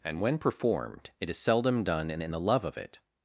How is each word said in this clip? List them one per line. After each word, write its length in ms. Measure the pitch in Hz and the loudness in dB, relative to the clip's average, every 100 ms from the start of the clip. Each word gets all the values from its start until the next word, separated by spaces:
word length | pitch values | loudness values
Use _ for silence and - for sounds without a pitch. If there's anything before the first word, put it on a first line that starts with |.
And 160 | 80 80 | -6 -2
when 180 | 107 156 | 0 0
performed, 720 | 143 - 120 87 57 - - _ | -2 0 0 0 -4 -12 -18 _
it 100 | 82 | -4
is 80 | - | 0
seldom 460 | - 117 127 123 | 2 4 4 2
done 260 | 90 80 80 | 2 0 0
in 120 | 80 | -4
in 120 | 82 | -4
the 80 | 82 | -2
love 260 | 90 127 | 2 2
of 120 | 85 - | 2 -6
it. 220 | - - _ _ | -12 -16 _ _